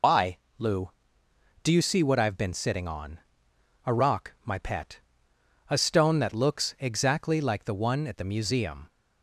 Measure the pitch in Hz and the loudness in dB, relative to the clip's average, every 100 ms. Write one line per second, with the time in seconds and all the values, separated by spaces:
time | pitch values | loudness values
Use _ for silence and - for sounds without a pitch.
0 | 135 156 92 - _ - 113 95 92 _ | 4 4 0 -6 _ -6 -2 -2 -4 _
1 | _ _ _ _ _ _ 160 170 - 196 | _ _ _ _ _ _ 2 2 2 2
2 | 143 131 107 95 98 87 - 92 87 78 | 2 4 2 0 -4 -2 -4 -4 -4 -8
3 | 76 80 _ _ _ _ _ _ - 117 | -10 -16 _ _ _ _ _ _ -2 2
4 | 139 107 - _ - 95 - 92 - - | 2 2 -4 _ -8 -6 -4 -6 -8 -18
5 | _ _ _ _ _ _ _ - - 175 | _ _ _ _ _ _ _ 0 4 4
6 | 156 160 110 113 139 - - - 131 110 | 4 4 0 0 0 0 -8 -4 -6 0
7 | 135 151 - 156 139 104 - 98 113 135 | 0 0 0 -2 0 -4 -4 -2 -2 -2
8 | 151 - 95 107 104 127 95 69 73 _ | -4 -6 -4 -2 0 -2 -2 -6 -16 _
9 | _ _ | _ _